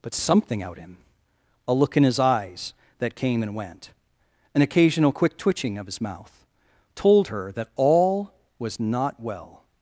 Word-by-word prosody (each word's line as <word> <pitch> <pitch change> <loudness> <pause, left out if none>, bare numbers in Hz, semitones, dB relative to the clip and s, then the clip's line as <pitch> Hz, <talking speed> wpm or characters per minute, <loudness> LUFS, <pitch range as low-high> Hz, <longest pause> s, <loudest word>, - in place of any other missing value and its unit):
But - - -9
something 120 - +1
out 90 -2 -11
him, 90 +2 -19 0.7
a 125 - +2
look 140 +3 +1
in 145 - +7
his 130 0 +2
eyes 105 -9 0 0.3
that 120 -2 -4
came 125 -3 -1
and 105 -2 -7
went, 100 -6 -12 0.6
an 145 - +4
occasional 160 -1 +4
quick 165 +4 -1
twitching 130 - -2
of 105 - -11
his 100 +3 -10
mouth, 100 -6 -11 0.5
told 200 -1 +5
her 100 -2 -8
that 115 +1 -8
all 185 +8 +3 0.3
was 115 -1 -7
not 120 +4 -3
well. 110 -7 -12
125 Hz, 165 wpm, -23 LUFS, 105-150 Hz, 0.7 s, in